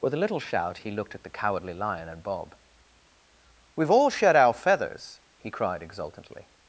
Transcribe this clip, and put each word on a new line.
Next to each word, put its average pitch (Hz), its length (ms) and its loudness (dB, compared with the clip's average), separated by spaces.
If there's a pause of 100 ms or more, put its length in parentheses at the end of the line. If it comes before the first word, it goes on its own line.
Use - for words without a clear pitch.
With 131 120 0
a 151 40 -4
little 196 220 -2
shout 90 400 -4
he 107 120 -10
looked 104 240 -6
at 98 80 -14
the 92 60 -14
Cowardly 92 440 -2
Lion 87 360 -6
and 82 120 -14
Bob. 87 340 -8 (1200)
"We've 160 160 0
all 269 180 6
shed 190 260 4
our 123 180 8
feathers," - 680 -2 (160)
he - 140 -12
cried 90 320 -4
exultantly. - 680 -12 (200)